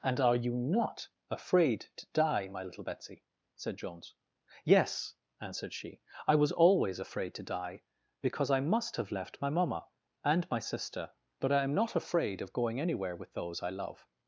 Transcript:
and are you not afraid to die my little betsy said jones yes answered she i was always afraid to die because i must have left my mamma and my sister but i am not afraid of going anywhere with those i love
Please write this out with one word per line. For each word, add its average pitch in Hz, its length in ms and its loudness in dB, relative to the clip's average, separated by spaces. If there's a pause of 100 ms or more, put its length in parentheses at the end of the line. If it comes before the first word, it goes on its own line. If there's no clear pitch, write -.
and 131 160 0
are 123 160 6
you 120 180 0
not 147 560 -2 (200)
afraid 139 580 2 (100)
to - 140 -14
die 135 360 2
my 95 160 -8
little 92 200 -8
betsy - 400 -8 (340)
said 98 220 -4
jones 87 380 -8 (500)
yes - 500 4 (260)
answered 95 320 -8
she - 280 -10 (260)
i 151 100 6
was 147 160 4
always 147 460 4
afraid 95 360 -4
to - 80 -8
die 90 400 -6 (380)
because 135 300 0
i 131 100 4
must 196 360 -2
have 107 140 -4
left 98 300 -6
my 139 80 -2
mamma 143 380 -2 (380)
and 165 260 2
my - 80 0
sister - 520 -6 (300)
but 139 120 2
i 139 100 4
am 139 120 0
not 220 200 0
afraid 117 460 0
of 95 120 -6
going 117 280 0
anywhere 98 360 -2
with 92 160 -12
those 87 300 -4
i 92 80 -2
love - 360 -8 (220)